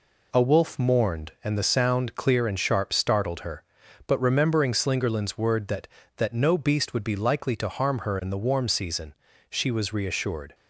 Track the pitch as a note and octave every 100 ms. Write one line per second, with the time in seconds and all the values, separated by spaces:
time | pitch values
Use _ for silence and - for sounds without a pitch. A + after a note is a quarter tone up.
0 | _ _ _ B2+ B2 D#3 E3 - B2 B2+
1 | G#2+ E2 D#2 _ G#2+ G#2 G2 C3+ B2 B2+
2 | A#2+ - - B2 A#2 G2 - G#2 G2 -
3 | - G#2+ F#2 E2+ F2 D2+ _ _ - -
4 | - C#3 B2+ C3+ D#3 D#3 C3+ A2+ C#3 C3
5 | B2 A2 G#2 - A2+ A2+ G2 G2 - -
6 | _ - A2 A#2 C#3+ F3 D3 D3 - A#2+
7 | G#2+ G2 A2+ C#3+ - A2+ G2+ - C#3 C3
8 | G#2+ F#2+ F#2 G2 A#2 C3+ A#2+ - F2+ E2
9 | D#2 - _ _ _ - C3+ A2+ G2+ G#2+
10 | F#2+ - G#2 D#2+ C#2+ -